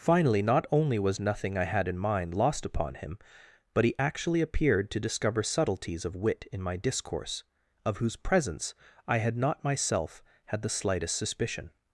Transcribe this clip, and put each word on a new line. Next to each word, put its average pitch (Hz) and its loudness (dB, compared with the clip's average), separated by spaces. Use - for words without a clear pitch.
Finally 151 4
not 117 4
only 147 4
was 98 2
nothing 101 -2
I 90 2
had 92 0
in 92 -2
mind 92 0
lost 120 0
upon 69 -2
him, - -8
but 113 6
he 120 4
actually 165 0
appeared 127 4
to 110 -4
discover 110 0
subtleties 95 -2
of 87 -4
wit 98 -2
in 95 -6
my 90 -4
discourse - -6
of 107 -2
whose 117 -2
presence 135 -2
I 120 0
had 113 0
not 131 -2
myself 117 -2
had 107 -4
the 110 -2
slightest 90 -2
suspicion. - -4